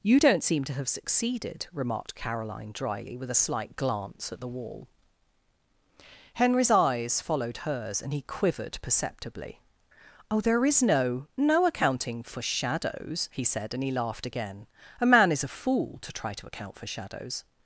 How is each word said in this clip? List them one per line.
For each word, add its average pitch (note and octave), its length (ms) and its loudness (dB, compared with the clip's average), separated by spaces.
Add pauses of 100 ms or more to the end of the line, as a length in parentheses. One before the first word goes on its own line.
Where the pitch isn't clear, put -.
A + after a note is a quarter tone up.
"You A#3+ 160 8
don't B3 240 6
seem D3+ 200 2
to C3+ 100 -6
have C3 160 -4
succeeded," - 800 -4
remarked A#2+ 440 -4
Caroline A2 560 -6
dryly, G#2+ 460 -6
with B2 120 -8
a B2 140 2
slight A2+ 320 -4
glance A2 560 -4
at - 80 -10
the B2+ 80 -8
wall. A#2 400 -10 (1500)
Henry's B3 360 4
eyes B2+ 500 4
followed B2 360 -2
hers A#2 440 -4
and C3 100 -6
he C#3+ 120 -4
quivered - 580 -2
perceptibly. - 800 -6 (720)
"Oh, G#3+ 100 4
there A#3 240 4
is C#4+ 160 4
no C3+ 460 2 (100)
no D#4 300 4
accounting B2+ 560 0
for - 180 -10
shadows," - 920 -4
he - 120 -4
said, A2 320 -4
and C3 80 -2
he C3+ 80 0
laughed A#2 340 -4
again. G#2+ 400 -6 (340)
"A B3 60 2
man A3+ 260 8
is D3 120 2
a C#3 100 -6
fool G#3+ 460 -2
to - 120 -12
try - 220 -8
to - 140 -12
account - 320 -12
for G#2+ 80 -10
shadows." - 560 -8 (220)